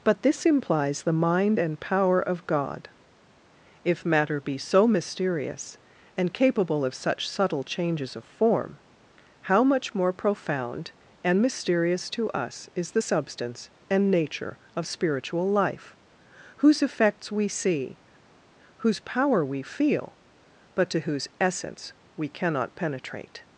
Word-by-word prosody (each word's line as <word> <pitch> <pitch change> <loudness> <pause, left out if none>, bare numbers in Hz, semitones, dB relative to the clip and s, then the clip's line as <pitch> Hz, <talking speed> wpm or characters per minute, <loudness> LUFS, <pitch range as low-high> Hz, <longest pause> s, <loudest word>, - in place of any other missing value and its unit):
But 210 -2 +3
this 290 +4 +2
implies 160 - +2
the 170 - +1
mind 175 +6 +3
and 155 -3 -1
power 190 -1 +3
of 180 -2 -4
God. 145 -5 -2 0.9
If 175 0 0
matter 150 -2 +2
be 140 -1 -5
so 190 +10 +5
mysterious, 185 - -1 0.4
and 180 -2 -1
capable 200 - +2
of 130 0 -2
such - - -2
subtle 185 -8 0
changes 160 -5 -3
of 115 - -12
form, 225 +1 +1 0.6
how 195 +5 +5
much 265 -3 +2
more 180 -2 +2
profound 165 - -3 0.3
and 180 +3 +4
mysterious 175 -7 +1
to 225 -3 -2
us - - -6
is 175 -2 -4
the 225 - +2
substance 130 - -3 0.2
and 195 0 +3
nature 165 -6 -1 0.2
of 170 -1 -4
spiritual 170 +3 -2
life, 200 -1 0 0.6
whose 300 +1 +6
effects 220 -7 +1
we 210 -1 0
see, 165 -10 -2 0.8
whose 220 -5 +1
power 250 - +2
we 135 0 -5
feel, 290 - -1 0.6
but 185 -2 +2
to 165 - -1
whose 145 -5 -3
essence 185 -1 -2 0.2
we 155 -3 -4
cannot 150 -9 -2
penetrate. 150 -8 -7
180 Hz, 135 wpm, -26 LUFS, 155-205 Hz, 0.9 s, whose